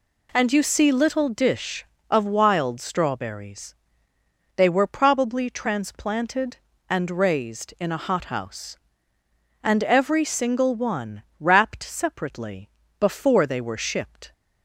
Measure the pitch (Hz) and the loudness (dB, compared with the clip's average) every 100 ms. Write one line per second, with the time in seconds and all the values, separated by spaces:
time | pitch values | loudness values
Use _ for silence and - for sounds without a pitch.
0 | _ _ _ 247 247 285 277 - 294 254 | _ _ _ 0 2 2 2 2 4 4
1 | 302 311 285 214 254 120 - - - _ | 2 2 -2 2 0 0 -6 -12 -14 _
2 | _ 220 208 208 214 185 131 120 - - | _ 0 2 4 4 4 0 -4 -6 0
3 | 156 127 120 104 101 101 - _ _ _ | 0 0 -6 -8 -12 -16 -20 _ _ _
4 | _ _ _ _ _ - 185 175 202 - | _ _ _ _ _ 2 4 4 0 4
5 | 277 269 247 254 247 - 226 208 196 - | 4 4 0 -2 -6 -6 -4 -4 -6 -8
6 | 208 220 233 262 262 - _ _ _ 185 | -4 -4 -4 -4 -6 -10 _ _ _ -2
7 | 175 175 190 151 117 110 - - 170 160 | -2 0 2 2 -4 -12 -16 -8 -6 -6
8 | - 180 - 117 92 - - - _ _ | -2 -4 -2 -6 -8 -14 -18 -20 _ _
9 | _ _ _ _ _ _ - 214 - 254 | _ _ _ _ _ _ 0 0 4 2
10 | 269 311 302 - 240 247 262 226 240 160 | 2 -2 -2 -4 -2 0 0 0 -4 -4
11 | 113 104 _ _ 151 185 220 - - - | -8 -12 _ _ 4 4 4 -6 -14 -6
12 | 320 - 151 - 110 95 101 _ _ _ | -6 -6 -10 -8 -10 -12 -16 _ _ _
13 | 202 - 285 233 143 127 117 110 - - | 0 2 2 4 2 -2 -6 -6 -4 -6
14 | - _ - _ _ _ | -8 _ -20 _ _ _